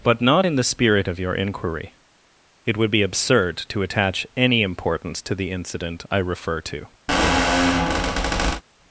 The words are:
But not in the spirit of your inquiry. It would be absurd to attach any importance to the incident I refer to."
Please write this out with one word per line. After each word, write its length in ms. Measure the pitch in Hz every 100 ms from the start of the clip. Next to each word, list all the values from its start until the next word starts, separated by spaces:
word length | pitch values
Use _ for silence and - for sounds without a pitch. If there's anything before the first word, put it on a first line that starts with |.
But 160 | 123 113
not 280 | 123 160
in 100 | 185
the 80 | 139
spirit 460 | 120 - 120 104 98
of 100 | 87
your 160 | 92
inquiry. 580 | 92 95 98 90 78 - _ _ _ _ _ _ _
It 120 | - 107
would 140 | 110
be 120 | 107
absurd 540 | 98 - - 123 90 78 -
to 140 | 107
attach 440 | 95 113 98 92 - -
any 260 | 127 120
importance 580 | 98 87 85 82 85 -
to 120 | -
the 160 | 95 90
incident 540 | 92 87 - 85 82 -
I 100 | 101
refer 420 | 90 85 - 80
to." 260 | - 73 - _ - - 262 262 262 262 262 262 262 269 269 - - - - - _ _ _